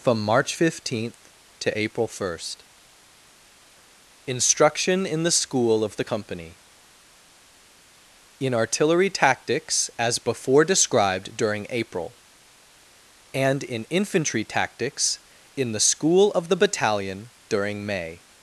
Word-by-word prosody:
from 115 - +1
March 110 +6 +1
fifteenth 130 - -3 0.3
to - - -3
April 110 +2 -2
first - - -8 1.6
instruction 150 - +3
in 160 -2 -3
the 170 - +1
school 120 -8 +2
of 105 -1 -4
the - - -3
company; 85 -5 -8 1.8
in 130 -3 -2
artillery 155 - +2
tactics, - - +1
as 115 0 +1
before 130 +6 +2
described 100 - +2
during 105 -1 -2
April; 115 -2 -6 1.2
and 135 +1 +1
in 115 -3 -7
infantry 180 - 0
tactics, - - -1 0.4
in 125 -5 -3
the 105 - +3
"School 185 +7 +5
of 180 0 -3
the 195 - +2
Battalion," 105 - 0 0.2
during 105 +1 -3
May. 85 -5 -7
120 Hz, 105 wpm, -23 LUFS, 105-160 Hz, 1.8 s, School